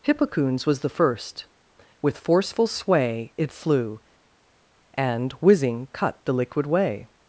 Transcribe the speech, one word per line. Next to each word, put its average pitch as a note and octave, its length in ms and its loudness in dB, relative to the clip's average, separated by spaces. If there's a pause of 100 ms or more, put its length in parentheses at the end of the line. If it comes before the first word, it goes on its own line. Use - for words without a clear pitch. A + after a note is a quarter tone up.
Hippocoon's C#3 640 0
was C#3+ 140 2
the D3 80 -4
first: - 600 -2 (560)
with C#3+ 160 0
forceful G3 480 2
sway A#2+ 720 -2
It D3+ 120 -2
flew, A#2 480 -2 (920)
and, B2+ 480 -2
whizzing, C3+ 500 2
cut - 340 -4
the C3+ 80 -2
liquid B2+ 320 -2
way. C#3+ 440 -2 (200)